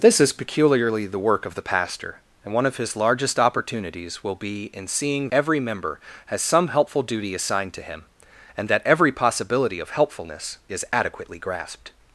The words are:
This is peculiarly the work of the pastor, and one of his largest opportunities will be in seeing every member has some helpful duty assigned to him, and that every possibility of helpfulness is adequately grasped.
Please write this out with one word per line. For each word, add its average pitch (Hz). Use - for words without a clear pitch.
This 220
is 139
peculiarly 120
the 98
work 101
of 92
the -
pastor, -
and 104
one 123
of 135
his 117
largest 120
opportunities 98
will 98
be 104
in 95
seeing 139
every 147
member 95
has 101
some 170
helpful 143
duty 107
assigned 98
to -
him, 80
and 107
that 107
every 156
possibility 113
of 76
helpfulness -
is 92
adequately 92
grasped. -